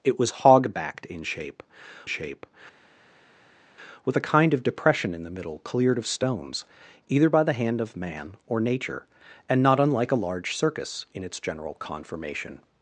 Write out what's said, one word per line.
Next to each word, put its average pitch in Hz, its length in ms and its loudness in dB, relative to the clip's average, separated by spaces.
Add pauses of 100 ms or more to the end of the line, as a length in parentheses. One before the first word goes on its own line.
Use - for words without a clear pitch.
It 131 140 2
was 120 140 2
hog 131 420 6
backed 78 320 -8
in 87 160 -10
shape 78 400 -10 (420)
shape, - 400 -8 (1600)
with 135 140 0
a 143 40 2
kind 156 300 4
of 131 120 0
depression 123 500 0
in 85 100 -8
the 85 60 -10
middle 85 300 -10
cleared 123 400 0
of 113 80 -8
stones, 87 580 -4 (420)
either 143 220 4
by 156 140 6
the 156 100 2
hand 117 260 -2
of 113 160 -4
man 82 380 -8 (140)
or 113 120 0
nature, 120 460 -2 (420)
and 131 140 4
not 135 180 6
unlike 143 320 2
a 139 40 4
large 90 400 -4
circus - 580 -4
in 95 100 -8
its 90 160 -10
general 78 360 -8
conformation. 76 840 -10 (220)